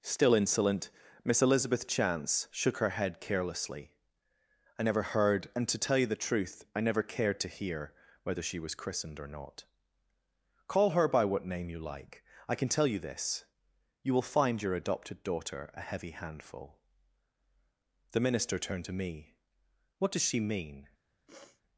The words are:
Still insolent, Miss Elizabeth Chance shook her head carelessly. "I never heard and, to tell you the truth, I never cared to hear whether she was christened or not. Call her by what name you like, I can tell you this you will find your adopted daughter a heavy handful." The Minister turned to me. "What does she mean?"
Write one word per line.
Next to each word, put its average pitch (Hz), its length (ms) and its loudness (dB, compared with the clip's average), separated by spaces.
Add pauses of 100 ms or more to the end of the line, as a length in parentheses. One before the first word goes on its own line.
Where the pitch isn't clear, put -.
Still - 320 6
insolent, 101 560 4 (340)
Miss 120 200 4
Elizabeth 127 440 2
Chance 85 640 0
shook - 260 0
her 107 120 2
head 95 320 -4
carelessly. 85 720 -4 (840)
"I 117 40 0
never 107 200 2
heard 104 500 2
and, 120 160 -2
to - 80 -2
tell 135 220 2
you 127 80 4
the 107 180 -4
truth, 104 400 -2 (100)
I 107 60 0
never 110 220 2
cared 104 380 0
to 95 60 -4
hear 80 460 -6 (300)
whether 90 180 -2
she - 160 -6
was 80 160 -6
christened 80 460 -8
or 71 80 -8
not. 71 380 -12 (1000)
Call 196 240 4
her 160 160 4
by 120 180 4
what 95 200 0
name 90 240 -4
you 82 80 -8
like, 71 460 -10 (260)
I 120 60 2
can 131 120 -2
tell 151 200 2
you 107 100 0
this - 480 -6 (580)
you 131 120 0
will 127 180 0
find 120 300 2
your 95 100 0
adopted 90 480 -4
daughter 78 540 -6
a 82 60 -10
heavy 92 320 -8
handful." 78 680 -12 (1300)
The 113 80 2
Minister 120 360 2
turned 90 300 -6
to 95 80 -8
me. 87 460 -8 (580)
"What 190 140 0
does - 120 -2
she - 180 0
mean?" 80 480 -4 (880)